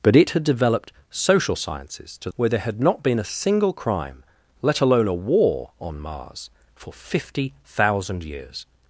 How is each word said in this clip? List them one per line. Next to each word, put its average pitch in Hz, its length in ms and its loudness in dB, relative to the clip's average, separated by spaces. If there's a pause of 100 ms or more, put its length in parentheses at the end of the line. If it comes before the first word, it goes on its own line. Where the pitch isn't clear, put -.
But 104 120 6
it 165 160 8
had 165 120 -2
developed 123 500 0 (160)
social - 460 2
sciences - 640 -12
to - 160 -10
where 117 140 2
there 113 100 0
had 107 200 -6
not 160 240 2
been 120 160 2
a 101 40 -4
single 202 500 0
crime, 71 500 -4 (380)
let 143 200 0
alone 123 260 4
a 92 60 0
war, 95 680 0
on 78 200 -10
Mars 73 500 -12 (240)
for - 200 -18
fifty - 600 -6 (120)
thousand 101 580 0
years. 69 420 -12 (240)